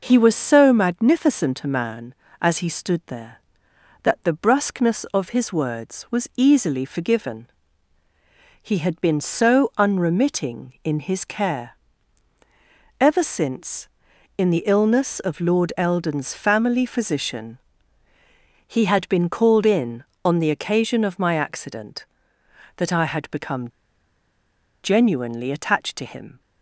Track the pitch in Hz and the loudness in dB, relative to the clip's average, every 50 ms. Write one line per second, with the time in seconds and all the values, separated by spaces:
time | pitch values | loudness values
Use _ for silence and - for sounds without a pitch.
0 | - - 247 247 226 226 220 - - - 302 285 285 269 247 220 190 180 175 _ | 4 4 4 6 6 4 4 2 0 4 6 8 8 8 6 4 2 0 0 _
1 | 226 247 339 - - 311 - - - 139 127 - - 143 135 127 120 113 110 117 | 4 4 4 4 2 0 0 0 -2 -2 -2 -2 -4 -4 -2 -2 -4 -4 -8 -12
2 | 117 120 - _ _ _ - _ - 170 165 - 175 170 - - - - 180 170 | -14 -16 -18 _ _ _ -10 _ 0 0 0 0 -4 -6 -6 -6 -4 -2 -2 -2
3 | _ - 131 117 113 113 117 _ _ _ _ _ _ _ _ _ _ _ _ _ | _ -10 -12 -12 -12 -16 -20 _ _ _ _ _ _ _ _ _ _ _ _ _
4 | - 175 - _ _ 180 156 - - 208 254 285 - - - - 247 233 220 - | -2 -2 -2 _ _ -4 -4 0 2 2 2 2 0 -6 -2 0 0 0 0 -2
5 | - - - 196 190 - - 247 233 - - 160 143 123 117 113 113 _ - - | -8 -2 -2 -2 -2 0 -2 -2 -2 -2 -2 -2 -2 -2 -4 -6 -10 _ -16 -20
6 | - _ - 240 - - _ - 254 277 294 254 - 175 139 131 135 - - 180 | -10 _ -6 -6 -6 -6 _ 2 4 4 4 4 2 -2 -2 -2 -4 -6 -6 -6
7 | 170 - 226 220 - 131 110 110 120 _ _ _ _ _ _ _ _ _ _ _ | 0 0 0 0 -2 -8 -10 -10 -14 _ _ _ _ _ _ _ _ _ _ _
8 | _ _ _ _ _ _ _ _ _ _ _ _ _ - 214 170 143 180 170 _ | _ _ _ _ _ _ _ _ _ _ _ _ _ -2 -2 0 0 -2 -4 _
9 | - 170 156 147 - - - - 233 233 247 269 277 - _ - 202 202 202 185 | 0 0 0 0 -4 -6 -2 2 2 4 4 4 2 0 _ 0 0 2 2 0
10 | 175 165 170 190 262 285 - - - 127 117 - - 131 _ _ _ 160 151 151 | 0 0 2 2 0 0 -2 -4 -6 -6 -8 -10 -16 -18 _ _ _ -4 -4 -4
11 | - - 190 190 - - - - 208 208 151 127 120 117 - _ _ _ _ _ | -2 -4 -6 -6 -6 -12 -6 -4 -2 -2 -2 -4 -8 -12 -20 _ _ _ _ _
12 | _ _ _ _ _ _ _ _ _ _ _ _ _ _ _ _ _ _ _ _ | _ _ _ _ _ _ _ _ _ _ _ _ _ _ _ _ _ _ _ _
13 | 262 294 302 359 330 - - - 160 135 131 - - - - - - _ _ _ | 4 4 4 2 -4 -2 -2 -2 -2 -2 -4 -8 -12 -14 -14 -14 -16 _ _ _
14 | _ _ _ _ _ _ _ - 185 180 170 175 - 208 196 208 214 220 226 254 | _ _ _ _ _ _ _ 0 0 2 2 0 2 2 2 4 4 4 2 2
15 | 277 - - - - 190 160 - 175 170 180 180 175 165 - - 180 175 175 175 | 0 -2 -8 -6 -6 -6 -6 -2 -2 0 2 0 0 -2 -2 -2 -2 0 0 -2
16 | 165 165 143 143 131 - - - - 208 208 220 226 247 240 247 254 - - 247 | -2 -4 -4 -4 -6 -8 -12 -2 0 2 2 2 2 0 0 0 -2 -2 -2 -6
17 | 220 - 156 135 - - - 113 110 113 117 _ _ _ _ _ _ _ _ _ | -2 -2 -4 -4 -4 -6 -8 -10 -12 -12 -16 _ _ _ _ _ _ _ _ _
18 | _ _ _ _ _ _ _ _ _ _ _ _ _ _ - 226 220 175 202 196 | _ _ _ _ _ _ _ _ _ _ _ _ _ _ 0 0 2 2 2 0
19 | 175 _ 196 175 175 170 - - 226 226 220 220 202 214 208 165 123 117 117 120 | 0 _ 0 0 0 0 0 2 2 4 4 4 4 2 2 0 -2 -4 -8 -12
20 | - _ _ _ _ 175 170 170 160 151 151 _ - - 208 220 226 - 247 226 | -16 _ _ _ _ 0 0 2 0 0 -2 _ -4 -2 0 0 0 0 0 0
21 | 220 196 180 - 190 170 170 156 147 - - - - - - 113 107 104 - - | -2 -2 -2 -2 -2 0 0 -2 -2 -4 -8 -14 -14 -12 -12 -12 -14 -14 -16 -18
22 | - _ _ _ _ _ _ _ _ _ _ - - - _ - 180 170 180 170 | -20 _ _ _ _ _ _ _ _ _ _ -20 -20 -20 _ -6 -4 -2 0 0
23 | 165 143 139 156 143 - - 147 - - 139 127 123 120 _ _ _ _ _ _ | 0 -2 -4 -8 -8 -8 -10 -10 -8 -6 -8 -8 -8 -10 _ _ _ _ _ _
24 | _ _ _ _ _ _ _ _ _ _ _ _ _ _ _ _ - - 190 226 | _ _ _ _ _ _ _ _ _ _ _ _ _ _ _ _ -2 0 2 4
25 | 247 226 170 127 123 117 117 117 123 127 143 - - - 208 - - - - - | 4 2 2 0 -4 -6 -6 -6 -6 -6 -6 -6 -2 -2 -2 -2 -2 -10 -12 -12
26 | - - - - 110 - - _ _ _ _ _ | -14 -12 -14 -18 -18 -18 -20 _ _ _ _ _